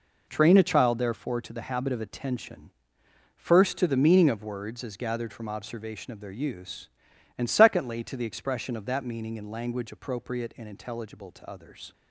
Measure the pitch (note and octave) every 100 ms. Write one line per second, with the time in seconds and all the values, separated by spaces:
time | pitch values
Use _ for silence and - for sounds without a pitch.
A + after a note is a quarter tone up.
0 | _ _ _ - D#3 G3 - D3+ B2 A#2
1 | A#2+ A2 - A#2+ - A#2+ A2 B2+ C3+ A#2+
2 | A2 - C3+ B2+ - E2 D#2 _ _ _
3 | _ _ _ _ - F3 G3 - E3+ C3
4 | D3+ F#3 D#3+ G#2+ G#2+ G2+ G#2 A#2+ A#2 G2
5 | A#2 A2+ A#2 - A2 G#2+ - A#2 A2 A2
6 | - G#2+ G2+ G#2 D3 F#2+ F#2 - - _
7 | _ _ _ - A#2+ - A3 F3 C3 A#2
8 | A2+ B2 A#2 - - B2+ - A#2 G#2 C3+
9 | B2 A#2 A2+ A2+ G#2 A2 A#2+ B2 A2+ -
10 | - B2 - B2 A#2 - A2 G2+ - A#2
11 | A2 G2+ F#2+ - - F#2+ E2+ - - _
12 | _